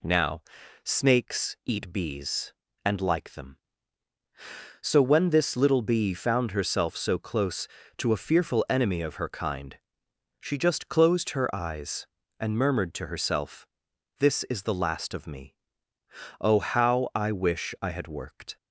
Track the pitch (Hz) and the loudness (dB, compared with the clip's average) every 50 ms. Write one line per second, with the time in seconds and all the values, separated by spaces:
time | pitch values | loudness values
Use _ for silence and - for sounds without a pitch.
0 | - 85 87 87 80 73 78 78 _ - - - - - - _ _ - - - | 0 2 2 2 2 0 -4 -8 _ -20 -20 -20 -20 -20 -20 _ _ -6 -4 2
1 | - 135 127 123 - _ - - - - - _ _ - 113 104 - 92 85 101 | 6 6 6 6 4 _ -8 -6 -6 -8 -10 _ _ -4 -4 -4 -4 -6 -4 -4
2 | 87 76 69 69 69 - - - - - _ _ _ _ _ _ _ 101 104 90 | -4 -4 -6 -8 -8 -6 -8 -8 -8 -10 _ _ _ _ _ _ _ -2 0 0
3 | 95 92 82 80 _ - - - 69 67 65 _ _ _ _ _ _ _ _ _ | 0 0 0 -2 _ -12 -14 -14 -14 -14 -18 _ _ _ _ _ _ _ _ _
4 | _ _ _ _ _ _ _ _ - - - - - - - _ - - - 151 | _ _ _ _ _ _ _ _ -18 -16 -16 -16 -18 -20 -20 _ -6 4 4 6
5 | 131 127 147 160 185 175 151 156 147 - - 123 131 143 139 127 113 104 117 113 | 6 8 6 4 6 6 4 4 4 2 0 2 4 4 4 2 2 2 0 2
6 | 107 98 92 - - 120 117 123 127 107 92 101 92 - - 104 87 82 - - | 2 0 -2 -2 0 0 0 2 0 0 0 -2 -2 0 0 0 0 0 -2 -4
7 | - 107 95 85 - - - 113 101 92 - - - - - - - - _ - | 0 0 0 0 -2 -2 -2 0 0 0 -2 -8 -12 -12 -16 -20 -20 -20 _ -4
8 | - 120 110 101 - - 156 170 170 - 131 113 - - 127 131 127 104 92 85 | 0 0 0 0 0 2 2 2 2 2 0 0 2 2 2 0 2 0 0 -2
9 | 82 78 - - 85 78 - - - 76 71 67 69 67 - _ _ _ _ _ | -4 -6 -4 -6 -6 -6 -6 -6 -4 -4 -4 -6 -10 -14 -16 _ _ _ _ _
10 | _ _ _ _ _ _ _ _ - - 147 131 165 175 160 - - _ - 160 | _ _ _ _ _ _ _ _ -8 -8 -4 0 0 0 0 -2 -8 _ 4 4
11 | 165 165 180 175 - - - 139 127 - - 98 87 82 80 76 73 - - - | 6 6 4 0 -2 -4 -2 -2 -2 -2 -2 -4 -4 -4 -6 -6 -8 -8 -10 -12
12 | - _ _ _ _ _ _ _ 110 110 107 113 131 143 135 117 95 85 - - | -12 _ _ _ _ _ _ _ -4 -2 0 2 2 2 4 2 0 0 -2 -8
13 | 92 78 85 80 - - 87 76 73 - - - - _ _ _ _ _ _ _ | -8 -6 -6 -6 -2 0 0 0 -2 -4 -10 -20 -20 _ _ _ _ _ _ _
14 | _ _ _ _ 139 143 - - - - 123 98 - - 98 92 90 82 80 - | _ _ _ _ 2 2 2 2 -4 -4 -6 -4 -2 -2 -2 0 0 -2 -2 -4
15 | - - - 82 - 80 73 67 67 - _ _ _ _ _ _ _ _ _ _ | -8 -10 -10 -10 -8 -10 -12 -12 -12 -16 _ _ _ _ _ _ _ _ _ _
16 | _ _ - - - - - _ - 107 110 104 - - - 123 120 120 123 127 | _ _ -20 -18 -18 -18 -12 _ 2 4 4 4 2 2 2 2 4 4 4 2
17 | 127 - _ 107 104 107 107 92 92 87 82 - - - - _ - 92 80 87 | 0 -2 _ -2 -2 -2 -2 2 2 0 0 0 -6 -10 -8 _ -6 -6 -4 -6
18 | 78 78 76 71 65 65 _ _ - - - _ _ _ | -8 -8 -8 -8 -10 -10 _ _ -16 -16 -16 _ _ _